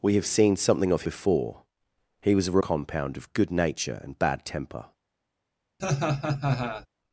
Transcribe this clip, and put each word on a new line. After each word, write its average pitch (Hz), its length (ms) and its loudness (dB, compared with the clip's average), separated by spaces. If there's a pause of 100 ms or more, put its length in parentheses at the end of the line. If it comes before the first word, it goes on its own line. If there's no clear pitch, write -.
We 101 120 4
have 98 100 2
seen 104 300 4
something 92 360 2
of 82 120 0
before: 73 640 -2 (580)
he 101 120 4
was 95 140 2
a 92 100 4
compound 73 580 -2
of 67 200 -14
good 98 160 2
nature 82 520 -2
and 69 140 -14
bad 73 260 0
temper. 67 440 -10 (2250)